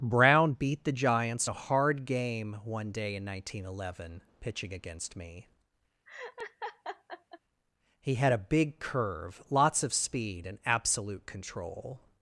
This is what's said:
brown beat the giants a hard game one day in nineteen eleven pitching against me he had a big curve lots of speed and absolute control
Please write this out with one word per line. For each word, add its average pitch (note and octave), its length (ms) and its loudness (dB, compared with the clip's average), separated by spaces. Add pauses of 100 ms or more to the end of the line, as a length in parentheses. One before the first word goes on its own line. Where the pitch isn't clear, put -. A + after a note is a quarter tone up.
brown C3 520 8
beat C#3 340 -2
the D3 80 0
giants A#2 560 2
a A2 60 -2
hard C#3 520 0
game A#2 600 -4
one A2 260 -4
day G#2 240 -2
in G2 100 -6
nineteen G2 400 -8
eleven F2+ 580 -8 (200)
pitching G#2 320 -8
against E2+ 420 -10
me E2+ 320 -12 (2500)
he C3+ 140 0
had C3 160 4
a A2+ 80 2
big D3+ 400 2
curve F#2 720 -4
lots C#3+ 320 6
of C3+ 100 -2
speed G2 540 -4
and F#2+ 180 -8
absolute G#2+ 640 0
control G2 720 -10 (220)